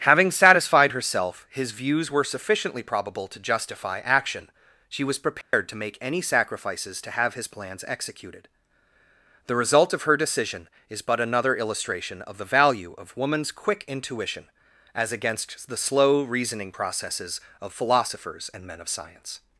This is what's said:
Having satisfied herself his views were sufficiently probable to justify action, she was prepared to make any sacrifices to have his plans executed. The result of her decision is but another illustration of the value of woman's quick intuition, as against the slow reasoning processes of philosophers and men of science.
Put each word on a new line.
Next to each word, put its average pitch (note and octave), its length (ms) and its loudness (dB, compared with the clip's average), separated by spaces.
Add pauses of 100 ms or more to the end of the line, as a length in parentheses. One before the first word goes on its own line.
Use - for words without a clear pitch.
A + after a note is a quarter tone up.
Having E3+ 300 6
satisfied E3+ 640 8
herself F#2+ 580 -2
his C3 220 -4
views C#3 380 -2
were C#3+ 140 2
sufficiently D3+ 580 -2
probable G2+ 460 -4
to - 100 -16
justify G#2 640 -4
action, - 480 0 (400)
she - 160 -4
was C3+ 140 0
prepared - 500 -2
to - 80 -14
make G#2+ 240 -8
any D3 220 -4
sacrifices G2+ 800 -2
to A2+ 80 -12
have A#2+ 240 0
his A#2+ 140 -8
plans F#2+ 380 -12
executed. - 600 -10 (1000)
The B2 100 0
result C#3+ 360 6
of E3 120 -4
her D3+ 120 4
decision A2 540 -4 (180)
is G#2+ 140 -10
but A#2 180 0
another A#2+ 340 2
illustration G#2 680 -6
of G#2 160 -14
the G2 120 -10
value B2 440 4
of - 240 -16
woman's D3 340 -2
quick - 360 -2
intuition, B2+ 580 -8 (500)
as A2+ 160 -2
against A2 560 -6
the B2 80 -8
slow C#3 460 4
reasoning A#2 500 -4
processes F#2 680 -6 (200)
of G2+ 120 -10
philosophers A2+ 800 -2
and F#2 140 -16
men E2 160 -12
of - 80 -10
science. - 500 -12 (200)